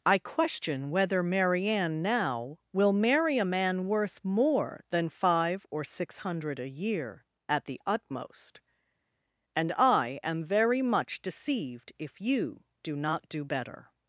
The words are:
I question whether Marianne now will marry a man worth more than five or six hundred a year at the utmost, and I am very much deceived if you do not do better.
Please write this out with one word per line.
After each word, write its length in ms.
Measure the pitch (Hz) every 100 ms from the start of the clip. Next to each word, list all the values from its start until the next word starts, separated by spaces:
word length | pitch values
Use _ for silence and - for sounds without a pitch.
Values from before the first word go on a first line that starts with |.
I 120 | - 196
question 720 | - - 330 - - 135 139
whether 320 | 175 190 185
Marianne 800 | 180 190 185 180 202 214 170 156
now 560 | 180 240 165 120 123 156 _
will 180 | 190 202
marry 460 | 202 226 285 320 269
a 80 |
man 420 | 185 185 185 185 185
worth 320 | 214 208 -
more 600 | 190 196 285 269 131 - _
than 200 | 170 165
five 580 | - 185 170 165 190 _
or 140 | 151
six 360 | 147 - 175 -
hundred 400 | 196 170 151 131
a 80 | 131
year 560 | 135 208 196 120 95 _ _ -
at 180 | 147
the 140 | - 135
utmost, 760 | - 220 _ 131 - - - - _ _ _ _ _ _ _ _ _ 160
and 160 | 165 -
I 420 | 262 190 120 135
am 220 | - 160
very 380 | 156 202 226 254
much 400 | 254 202 127 -
deceived 720 | 190 - - 262 139 120 - -
if 220 | 151 -
you 440 | 208 269 143 - _ _
do 120 | -
not 340 | 147 151 170 _
do 160 | 156
better. 480 | 143 135 120 - - _